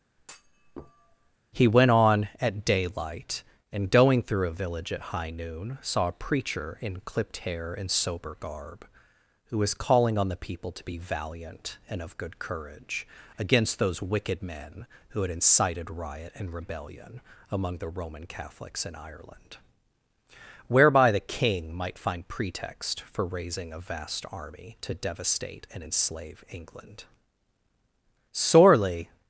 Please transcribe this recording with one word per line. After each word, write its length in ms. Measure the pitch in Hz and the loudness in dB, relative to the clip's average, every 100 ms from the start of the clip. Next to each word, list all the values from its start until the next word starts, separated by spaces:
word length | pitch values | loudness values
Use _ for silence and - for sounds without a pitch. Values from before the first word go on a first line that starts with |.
| _ _ - - _ _ _ - - _ _ _ _ _ _ | _ _ -20 -20 _ _ _ -20 -20 _ _ _ _ _ _
He 140 | - 123 | 4 8
went 240 | 117 127 | 8 8
on 380 | 113 110 104 101 - | 8 8 6 2 -2
at 220 | 123 101 | -2 0
daylight, 800 | - 95 90 98 80 82 - - - _ _ | 0 2 0 -4 -8 -8 -10 -12 -12 _ _
and 180 | 101 98 | -4 4
going 340 | 123 135 127 | 8 8 6
through 240 | - 101 87 | 2 0 0
a 100 | 82 | -2
village 340 | 92 82 80 | -6 -6 -6
at 200 | 98 - | -8 -6
high 180 | 90 82 | -6 -6
noon 480 | 82 82 80 107 135 | -8 -8 -8 -10 -10
saw 260 | - 117 87 | -4 0 0
a 100 | - | -2
preacher 600 | - 143 - - 78 - | -2 -2 -2 -6 -6 -6
in 200 | 110 92 - | -8 -8 -4
clipped 320 | - 107 - | -4 -4 -6
hair 360 | 95 85 82 | -6 -4 -6
and 180 | 98 95 | -6 -2
sober 440 | - - 85 78 78 | -2 -2 -4 -8 -10
garb, 480 | 85 76 73 80 - _ _ _ _ _ _ | -10 -10 -12 -16 -20 _ _ _ _ _ _
who 120 | 113 | -2
was 180 | 104 - | -2 -2
calling 420 | - 127 117 104 | 4 4 6 2
on 120 | 98 | 0
the 60 | 87 | -2
people 360 | - 90 90 | -8 -8 -8
to 120 | - | -10
be 140 | - 85 | -10 -10
valiant 800 | 87 82 78 82 80 - - - - | -6 -6 -6 -10 -12 -12 -14 -16 -10
and 140 | 95 | -8
of 160 | 85 - | -8 -10
good 220 | 85 - | -12 -10
courage 680 | - 85 73 76 - - - - - - | -8 -6 -8 -16 -10 -10 -10 -20 -20 -8
against 400 | 98 123 110 - | 2 4 4 0
those 240 | 101 82 | -2 -2
wicked 400 | 92 101 - 90 | -2 -2 -2 -6
men 460 | 90 78 78 - 117 - _ | -6 -10 -12 -16 -18 -20 _
who 120 | 110 | -4
had 80 | 92 | -4
incited 600 | 82 - - 92 85 82 | 0 2 4 2 -2 -8
riot 400 | 80 78 73 85 | -8 -10 -10 -14
and 180 | - 95 | -10 -8
rebellion 680 | 82 82 80 76 - - 123 - - - | -8 -8 -10 -10 -16 -16 -18 -20 -20 -6
among 260 | 98 92 87 | -4 -4 -4
the 100 | 82 | -8
Roman 380 | 87 82 76 71 | -6 -8 -10 -12
Catholics 580 | - 76 - 92 - | -12 -12 -14 -12 -8
in 120 | 95 80 | -10 -10
Ireland, 640 | 80 73 - - - - _ _ _ _ _ _ _ - - - - | -14 -16 -18 -20 -20 -20 _ _ _ _ _ _ _ -20 -20 -20 2
whereby 460 | 123 147 135 123 | 8 10 10 6
the 80 | 101 | 4
King 520 | - - 123 92 80 | -2 0 0 0 -4
might 280 | 87 90 - | -6 -6 -4
find 280 | - 87 - | -6 -6 -10
pretext 720 | - 101 - - - - - | -6 -4 -4 -10 -8 -8 -8
for 240 | - - | -8 -6
raising 480 | 90 90 87 87 82 | -4 -4 -6 -8 -8
a 60 | 80 | -10
vast 480 | 87 82 76 - - | -8 -8 -6 -10 -10
army 440 | 95 73 - 92 - | -12 -12 -14 -18 -12
to 140 | - 90 | -8 -4
devastate 720 | 95 87 90 - 95 90 - | -4 -4 -2 -2 -4 -12 -14
and 140 | 95 | -14
enslave 600 | 78 - - 80 80 - - | -6 -4 -2 -6 -12 -16 -14
England. 560 | 90 80 - - 104 - _ _ _ _ _ _ _ _ _ _ _ _ | -14 -14 -18 -18 -20 -20 _ _ _ _ _ _ _ _ _ _ _ _
Sorely 800 | - - 165 190 135 98 85 82 _ | -4 6 10 10 8 4 -2 -8 _